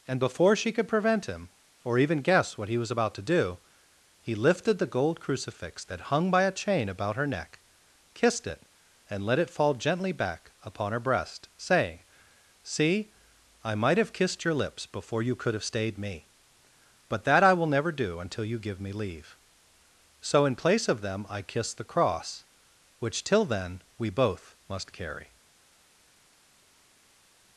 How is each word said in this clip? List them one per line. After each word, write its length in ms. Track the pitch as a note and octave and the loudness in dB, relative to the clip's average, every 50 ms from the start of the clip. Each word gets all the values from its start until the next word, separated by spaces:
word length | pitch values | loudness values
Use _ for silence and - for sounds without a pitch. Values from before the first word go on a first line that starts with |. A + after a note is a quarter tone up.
| _ | _
And 120 | - C3 B2+ | -4 0 2
before 360 | C3 B2+ - - E3+ G3 G#3+ | 2 0 4 6 6 6 6
she 160 | G3+ - A3+ | 4 2 -2
could 160 | A3 - G#3+ | 0 0 -2
prevent 400 | - - G#3+ G3+ A3+ A3+ G#3+ - | 0 0 2 2 2 2 2 -2
him, 220 | - F2+ E2 F2 F2+ _ _ _ _ _ _ _ | -6 -8 -10 -12 -16 _ _ _ _ _ _ _
or 160 | B2 A#2 B2 | 2 4 4
even 220 | C#3 D3 E3+ D3 | 6 4 4 0
guess 360 | C3 F3 E3 C3+ A#2 - - | 2 4 4 4 4 2 -6
what 120 | - G#2+ G2+ | -8 -4 -2
he 80 | A#2 | -2
was 140 | A#2+ A#2+ A2 | -2 -2 -2
about 240 | A#2+ A#2 A2+ G#2 - | 0 0 0 -2 -2
to 60 | - | -6
do, 380 | G2 A2+ E3+ F3 A#2 F2+ F2 - _ _ _ _ _ _ _ _ _ _ _ _ | -2 0 2 2 2 0 -4 -10 _ _ _ _ _ _ _ _ _ _ _ _
he 140 | _ A#2 A2+ | _ -4 -2
lifted 420 | G#2 A2+ D3+ F3+ F3+ - A3+ G#3+ | 2 4 4 4 4 0 -2 0
the 100 | F3+ F#3+ | 0 -2
gold 320 | - - B2+ C#3 D#3+ E3 - | -2 0 0 0 0 -2 -4
crucifix 640 | - - C#3 A#2+ - - - - F2+ E2 - - - | -4 -4 -4 -4 -4 -10 -10 -12 -14 -12 -12 -14 -12
that 260 | - F#2+ E2+ - - | -12 -12 -12 -2 0
hung 200 | C#3 D3+ F3+ F#3+ | 0 2 2 4
by 120 | F#3 F#3 F#3+ | 2 2 2
a 80 | G3 | 2
chain 380 | F#3+ - - G#3 G3 D#3+ A2+ G2 | -2 -4 -2 0 0 0 0 -2
about 260 | F#2+ F#2 G2+ G#2 G#2+ | -4 -4 -4 -4 -2
her 120 | C3 D3 | -2 -2
neck, 320 | C#3+ B2 F2+ F2 - - _ _ _ _ _ _ _ _ _ _ _ _ | -4 -4 -6 -8 -12 -18 _ _ _ _ _ _ _ _ _ _ _ _
kissed 320 | - - - - - - | 2 2 2 2 0 -6
it, 180 | F#2+ D2+ - - _ _ _ _ _ _ _ _ - | -8 -10 -10 -14 _ _ _ _ _ _ _ _ -10
and 160 | G#2 G2 G2 | -8 -4 0
let 140 | G#2+ B2 D3+ | 0 2 2
it 100 | E3+ - | 0 -2
fall 240 | - - D3 D3 C#3+ | 0 0 2 2 2
gently 380 | A#2 - C#3+ F3+ F3 F#3+ F#3+ | 0 -2 -2 -2 -2 -4 -6
back 420 | F3 C3 G#2 F#2 E2 - _ - _ _ - | -2 -2 -4 -4 -4 -8 _ -20 _ _ -16
upon 280 | G#2+ - - G#2+ G2+ | -16 -6 -4 -4 -2
her 80 | A2 A#2+ | -2 -2
breast, 500 | A#2 C3 B2 G2+ D#2+ - - - - _ _ | 0 0 0 0 0 -4 -12 -18 -20 _ _
saying, 440 | - - - F#3 E3+ A#2+ F2 E2 E2+ - _ - - - - _ _ _ _ _ _ _ | -16 0 2 2 2 2 0 -6 -12 -20 _ -20 -20 -20 -20 _ _ _ _ _ _ _
"See, 480 | - - - D3+ D#3 F#3 G#3+ G#3+ - _ _ _ _ _ _ _ _ _ _ - | -8 -2 0 2 2 2 0 -2 -6 _ _ _ _ _ _ _ _ _ _ -6
I 120 | A2+ G#2+ | -4 -2
might 220 | G#2 A2 C3 F3 | 2 2 2 4
have 160 | A3+ A3 - - | 2 0 -2 0
kissed 320 | - F#3 F3+ - - - | -2 -2 -2 -2 -4 -4
your 80 | E3+ D#3+ | -2 0
lips 320 | C#3 G2+ D#2 - - - | 0 -2 -4 -6 -12 -16
before 380 | - - G#2 - - A#2+ A2+ A2+ | -10 -10 -12 -8 -4 -2 0 0
you 120 | B2 B2 | 0 -2
could 180 | - - B2 G#2+ | 0 -2 -2 -2
have 100 | G#2 - | -2 -6
stayed 340 | - - A#2 A2 A2+ G#2+ | -4 -2 -2 -2 -2 -4
me, 300 | G2 G2+ G2+ F#2 D#2 _ _ _ _ _ _ _ _ _ _ _ _ _ _ _ _ _ _ | -6 -8 -8 -8 -12 _ _ _ _ _ _ _ _ _ _ _ _ _ _ _ _ _ _
but 140 | A#2 G#2 - | -6 -2 2
that 180 | C#3 C#3+ E3 F#3+ | 4 6 8 8
I 100 | F#3+ F#3 | 6 6
will 140 | F3 E3 | 6 4
never 240 | D#3 C#3+ C#3 D3 F3 | 2 2 2 2 0
do 280 | D#3+ C#3+ A#2+ F#2 E2+ E2+ | -2 -2 -2 -2 -2 -6
until 260 | F2+ G2 - - A2 | -8 -8 -6 -6 -4
you 120 | G#2+ A#2 | -4 -4
give 220 | A2+ G#2 G#2+ G2 F#2 | -4 -4 -6 -6 -6
me 120 | G2+ G2 | -8 -8
leave, 460 | G2 G#2+ G#2+ F#2+ E2+ D2+ D2 - - _ _ _ _ _ _ _ _ _ _ _ _ _ _ _ _ _ | -6 -6 -6 -6 -8 -10 -14 -18 -20 _ _ _ _ _ _ _ _ _ _ _ _ _ _ _ _ _
so 260 | - - - D3 C#3+ | -4 2 4 4 4
in 100 | C#3 B2 | 4 0
place 320 | - - D#3+ G3+ A3+ - | 2 2 2 2 4 2
of 140 | - D#3+ A2+ | 0 -2 -2
them 240 | G2+ G2 F#2+ G2+ G#2 - | -2 -6 -6 -6 -8 -8
I 120 | G#2 G#2 | -8 -8
kiss 320 | G2 - - A#2 A2 - - | -8 -4 -4 -4 -4 -4 -8
the 100 | - A#2 | -10 -14
cross, 640 | - - E3+ E3 A2 E2+ D#2+ - - - - - _ _ _ _ _ _ _ _ _ _ _ | -2 2 2 2 2 2 -2 -6 -10 -14 -14 -18 _ _ _ _ _ _ _ _ _ _ _
which 240 | A#2+ A2+ - - - | -6 -4 -4 -4 0
till 220 | - G3+ G#3+ A3 | 2 4 4 4
then 380 | D3 A2+ G2 F#2 F2 F#2 F#2 - _ _ | 2 0 -2 -2 -6 -8 -12 -14 _ _
we 120 | - A#2+ G#2+ | -4 -4 -2
both 460 | F#2+ C3+ C3 A2 F2 - - - - _ _ | 2 2 2 2 2 -2 -10 -20 -20 _ _
must 260 | - G2 F#2 - - - | -10 -8 -8 -8 -12 -12
carry. 380 | - F#2 D#2 C#2+ D2 E2+ - _ _ _ _ _ _ _ _ _ _ _ _ _ _ _ _ _ _ _ _ _ _ _ _ _ _ _ _ _ _ _ _ _ _ _ _ _ _ _ _ _ _ _ _ _ | -10 -10 -8 -8 -10 -14 -18 _ _ _ _ _ _ _ _ _ _ _ _ _ _ _ _ _ _ _ _ _ _ _ _ _ _ _ _ _ _ _ _ _ _ _ _ _ _ _ _ _ _ _ _ _